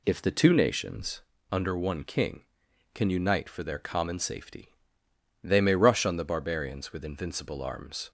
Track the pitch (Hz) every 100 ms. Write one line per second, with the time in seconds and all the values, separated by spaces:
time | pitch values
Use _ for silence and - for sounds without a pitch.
0 | - 80 95 - 165 165 73 - - 55
1 | - - _ _ _ 95 92 90 92 82
2 | 69 - 110 - _ _ _ _ _ -
3 | 101 92 92 92 - - 76 73 - 90
4 | 82 90 - - - - - _ _ _
5 | _ _ _ _ 85 101 98 95 113 113
6 | 101 85 80 80 76 82 69 69 - 82
7 | 76 73 90 - 76 71 65 62 - -
8 | -